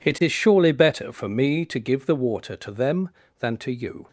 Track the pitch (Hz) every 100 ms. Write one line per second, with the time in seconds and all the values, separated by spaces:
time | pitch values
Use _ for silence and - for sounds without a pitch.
0 | 156 147 165 - 220 196 170 135 156 -
1 | 120 - 104 110 139 151 165 131 110 135
2 | - 147 123 104 - 95 - 104 131 170
3 | 180 _ _ _ 117 117 - 123 113 -
4 | -